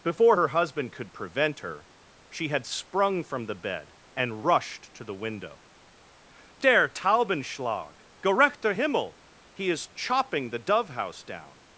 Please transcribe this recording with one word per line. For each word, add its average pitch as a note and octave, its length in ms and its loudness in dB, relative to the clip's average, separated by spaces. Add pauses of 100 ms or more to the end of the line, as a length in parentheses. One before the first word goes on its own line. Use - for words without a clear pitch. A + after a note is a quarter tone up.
Before A3 340 6
her F3 140 4
husband D3 440 0
could A2 200 -10
prevent B2+ 480 -2
her, D#2 280 -10 (400)
she D#3+ 200 -8
had C3+ 180 -2
sprung G3 580 -2
from B2 220 -6
the G#2 100 -6
bed F2 380 -8 (220)
and A#2 280 -4
rushed - 500 0
to B2 100 -16
the G#2 100 -10
window. G2 480 -10 (1000)
"Der G#3+ 280 6
Taubenschlag! C3+ 1120 -2 (220)
Gerechter G#3+ 520 2
Himmel, F#3+ 480 -2 (340)
he F#3+ 160 -4
is E3 180 -2
chopping A#3+ 640 -2
the A2+ 100 -6
dove G3+ 300 0
house A2 340 -8
down!" D#2 400 -16 (140)